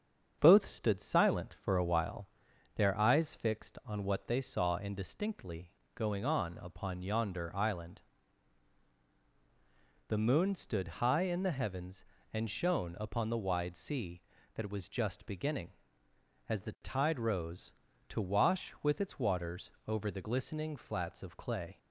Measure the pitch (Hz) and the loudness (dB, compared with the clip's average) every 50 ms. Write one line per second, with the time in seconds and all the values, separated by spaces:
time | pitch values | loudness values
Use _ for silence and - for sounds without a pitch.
0 | _ _ _ _ _ _ _ _ - 160 190 208 - - - - - 120 101 92 | _ _ _ _ _ _ _ _ 10 10 10 10 8 2 -10 0 2 2 2 2
1 | - - - 165 202 208 123 90 87 - - - _ - 95 90 90 85 87 82 | -2 0 2 4 4 4 2 0 -2 -6 -12 -6 _ 2 4 4 4 4 4 4
2 | 82 87 - - 98 _ _ _ _ _ _ _ _ _ _ - 104 98 95 107 | 2 2 -4 -8 -12 _ _ _ _ _ _ _ _ _ _ 2 2 4 4 4
3 | 107 113 135 156 160 - - - - 110 110 - - - _ - _ 117 107 101 | 4 4 4 4 2 -2 -6 -2 -2 -2 -2 -2 -8 -16 _ -14 _ -6 -4 -2
4 | 98 98 98 - - - 120 135 131 - - 107 90 87 87 90 104 101 101 95 | 0 0 0 0 0 -2 -2 -2 -2 -2 -2 0 2 2 2 0 -2 -4 -4 -4
5 | 92 - - - 208 220 208 - - 90 82 82 90 - _ _ _ _ _ - | -6 -6 -6 -4 -4 -4 -4 -6 -8 -8 -8 -8 -10 -14 _ _ _ _ _ -2
6 | 113 107 104 98 104 135 160 135 92 85 87 92 95 90 - - - 92 90 90 | -2 0 0 0 0 0 0 0 -2 -4 -6 -8 -10 -12 -8 -6 -4 -4 -4 -4
7 | 90 95 104 113 113 101 87 90 85 85 - 98 104 110 98 85 82 85 - - | -2 -2 0 0 0 -2 -2 -4 -6 -4 -2 0 0 0 0 -4 -6 -10 -12 -16
8 | _ _ _ _ _ _ _ _ _ _ _ _ _ _ _ _ _ _ _ _ | _ _ _ _ _ _ _ _ _ _ _ _ _ _ _ _ _ _ _ _
9 | _ _ _ _ _ _ _ _ _ _ _ _ _ _ _ _ - _ _ _ | _ _ _ _ _ _ _ _ _ _ _ _ _ _ _ _ -20 _ _ _
10 | _ _ 110 107 107 117 131 156 185 202 196 - - - 117 98 90 82 78 - | _ _ -2 0 2 4 4 4 2 2 -2 -4 -4 -2 -2 -2 -2 -4 -4 -2
11 | 123 123 139 165 190 185 175 180 190 185 147 127 127 101 92 92 90 92 95 - | 0 2 2 2 0 0 -2 0 0 -2 0 0 -2 -2 -2 -6 -8 -8 -10 -12
12 | - - _ _ _ _ - 110 113 107 - - - 180 175 123 90 85 85 - | -16 -18 _ _ _ _ -4 -2 -2 -2 -2 0 0 2 2 0 0 -4 -4 -6
13 | 107 - - 120 107 110 117 117 98 95 90 87 87 90 90 - - - 147 135 | -6 -4 -2 -2 0 0 0 0 0 2 0 2 0 -2 -4 -6 -4 -4 -4 -4
14 | 104 85 87 87 _ _ _ - _ _ _ - 107 98 101 101 92 - - - | -4 -6 -8 -12 _ _ _ -20 _ _ _ -6 -4 -4 -4 -4 -6 -4 -2 -2
15 | 113 98 - - - - 101 90 - 143 156 117 82 - - _ _ _ _ _ | -2 -2 -2 -6 -8 -8 -6 -4 -2 -2 -2 -4 -6 -10 -14 _ _ _ _ _
16 | _ _ _ _ _ _ _ _ _ - 113 98 - 113 95 _ - - - 131 | _ _ _ _ _ _ _ _ _ -4 -4 -2 -2 -6 -8 _ -12 -6 -2 0
17 | 143 160 160 135 113 113 101 90 82 82 87 90 - - _ _ _ _ _ _ | 0 0 0 0 0 0 2 0 0 -2 -6 -8 -10 -10 _ _ _ _ _ _
18 | _ _ - 120 101 90 98 101 120 160 185 180 - - - - - 147 147 - | _ _ -4 -4 -2 2 4 4 4 4 2 0 -4 -12 -12 -2 0 0 0 0
19 | 202 - - - 127 104 92 87 87 85 85 87 - - _ _ _ - 110 107 | -2 -6 -2 0 0 2 2 2 0 -4 -4 -6 -10 -14 _ _ _ -2 -2 0
20 | 101 104 90 95 90 107 117 131 - - 156 151 156 156 151 - - - 110 95 | 0 -2 -4 -2 -2 0 -2 -2 -2 -2 -4 -4 -4 -4 -6 -8 -8 -4 -2 -2
21 | 87 82 - - - 87 - - - - 117 98 87 85 101 _ _ _ | -2 -4 -6 -8 -10 -10 -10 -8 -4 -4 -2 -2 -4 -6 -10 _ _ _